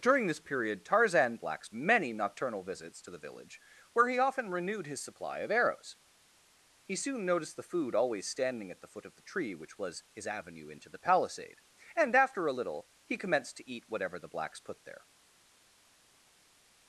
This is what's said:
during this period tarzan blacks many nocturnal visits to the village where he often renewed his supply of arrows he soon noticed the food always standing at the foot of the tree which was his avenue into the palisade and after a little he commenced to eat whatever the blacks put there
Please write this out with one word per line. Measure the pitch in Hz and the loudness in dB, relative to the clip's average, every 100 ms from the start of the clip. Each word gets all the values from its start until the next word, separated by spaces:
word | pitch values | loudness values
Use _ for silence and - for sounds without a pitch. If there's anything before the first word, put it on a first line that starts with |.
during | 240 269 | 6 4
this | 202 147 | 4 -2
period | - 135 110 101 | -4 -2 0 -2
tarzan | - 208 226 165 123 113 | 2 4 6 6 6 2
blacks | 82 78 - | -6 -6 -8
many | 110 165 233 139 | -4 2 4 2
nocturnal | 107 104 - 135 104 | 0 -2 0 -4 -4
visits | 92 87 82 - | -6 -8 -10 -16
to | - | -16
the | 85 | -14
village | 76 62 64 - - - - | -12 -14 -16 -20 -20 -20 -4
where | 233 247 | 2 2
he | 247 | 4
often | 269 262 220 | 2 0 -4
renewed | 180 175 214 147 | -2 -2 -4 -6
his | 135 | -8
supply | - - 80 71 | -10 -8 -6 -4
of | 110 | 2
arrows | 220 180 - - - _ _ _ _ _ _ _ _ | 4 4 2 -12 -20 _ _ _ _ _ _ _ _
he | - 190 | -6 -4
soon | 277 262 180 | -4 -2 0
noticed | 175 156 - | 0 0 -12
the | |
food | - 175 127 | -4 -2 2
always | 101 123 104 - | 2 2 0 -4
standing | - 131 120 95 | -2 -2 -2 -8
at | 85 | -12
the | - | -14
foot | 107 | -14
of | 92 - | -14 -20
the | |
tree | - 202 127 | -8 -4 -4
which | 82 78 - | -6 -12 -6
was | 95 80 _ | -6 -6 _
his | - 104 | -10 -6
avenue | 104 87 82 76 | -6 -8 -14 -14
into | 76 - | -16 -16
the | - | -4
palisade | 170 180 113 - 67 - _ _ - | 4 6 4 -4 -14 -18 _ _ -6
and | - 277 | 0 4
after | 254 262 - 160 | 6 4 2 0
a | |
little | 127 95 78 - _ | 0 -2 -4 -10 _
he | _ - | _ -6
commenced | 196 151 123 - | 2 2 0 -14
to | 123 | -10
eat | 117 _ | -12 _
whatever | 107 92 87 | -4 -4 -6
the | 82 | -8
blacks | 82 78 - | -6 -6 -8
put | - - | -14 -14
there | - - _ _ _ _ _ _ _ _ _ _ _ _ _ _ _ _ _ _ | -14 -18 _ _ _ _ _ _ _ _ _ _ _ _ _ _ _ _ _ _